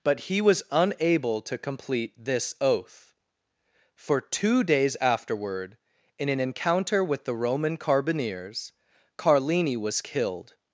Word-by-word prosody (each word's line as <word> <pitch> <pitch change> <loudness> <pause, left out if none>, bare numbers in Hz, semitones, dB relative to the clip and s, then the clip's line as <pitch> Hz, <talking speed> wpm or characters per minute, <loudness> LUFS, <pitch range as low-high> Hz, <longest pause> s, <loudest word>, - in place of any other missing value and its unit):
But 145 -1 +2
he 195 +2 -1
was 205 -3 +5
unable 160 - +2
to 125 - -6
complete 130 -3 -5
this 125 0 -2
oath, - - -1 0.8
for - - 0
two 235 +5 +2
days 140 -5 +3
afterward, 105 -5 -2 0.4
in 140 - -3
an 135 -1 +1
encounter 175 - +1
with 145 -7 -3
the 125 - -3
Roman 135 +7 -1
carbineers, 135 - -1 0.5
Carlini 145 -1 +3
was 105 -1 -1
killed. - - -4
140 Hz, 125 wpm, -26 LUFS, 120-165 Hz, 0.8 s, was